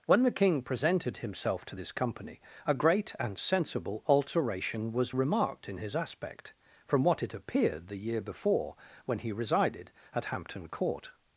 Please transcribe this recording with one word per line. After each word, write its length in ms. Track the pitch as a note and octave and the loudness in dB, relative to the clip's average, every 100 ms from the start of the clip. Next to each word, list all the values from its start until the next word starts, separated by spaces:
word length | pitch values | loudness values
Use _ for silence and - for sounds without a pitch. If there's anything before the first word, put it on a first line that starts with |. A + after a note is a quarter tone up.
| - | 6
When 160 | G3+ | 6
the 80 | B3+ | 6
king 320 | - G3 D3+ | 6 4 4
presented 540 | - B2 D3+ F#3 - - | 0 0 4 2 0 -4
himself 460 | G#2+ G2 A2 F#2+ | -6 -2 -2 -2
to 100 | - | -4
this 180 | F#2+ F2 | -10 -8
company, 480 | - B2 - G2 - - - - | -2 -2 -2 -12 -14 -20 -6 -2
a 80 | |
great 400 | C3+ D3+ G3+ G3+ - | 4 4 4 -2 -4
and 180 | A#2+ G2 | -6 -4
sensible 640 | - F#3+ D#3+ A#2 F2+ G#2+ - | 0 0 0 -2 -4 -4 4
alteration 880 | C#3+ C#3 F3 B2+ F#2+ - A2+ A2+ | 4 4 -2 0 -2 -4 -4 -2
was 200 | A#2 A#2+ | 0 0
remarked 560 | B2+ C3+ A3 C3+ - - | 0 2 2 0 -4 -10
in 100 | F#2+ | -8
his 180 | G#2 C#3 | -4 -4
aspect, 580 | E3 - - - - - _ - - | -6 -10 -12 -12 -18 -20 _ -20 0
from 180 | C#3 | 4
what 200 | D#3 E3 | 4 2
it 100 | A#2 | -2
appeared 540 | G2+ - C#4+ A#3 E2 F2 | -6 -2 2 2 0 -8
the 100 | G2+ | -6
year 240 | A2 A2+ | -2 -2
before, 540 | G2+ F2+ G#2 B2 D2+ - - - - | -4 -4 0 0 -2 -10 -20 -12 -4
when 140 | G#2+ | -2
he 120 | A2+ | -2
resided 600 | G#2 A2+ F3 D3+ A2 F#2 _ - | -4 0 2 2 -2 -16 _ -6
at 120 | B2 - | -6 -4
Hampton 440 | G2+ E2+ G2 E2 | -6 -6 -10 -10
Court. 420 | - F3 C#2+ - - _ | -2 -2 -2 -10 -20 _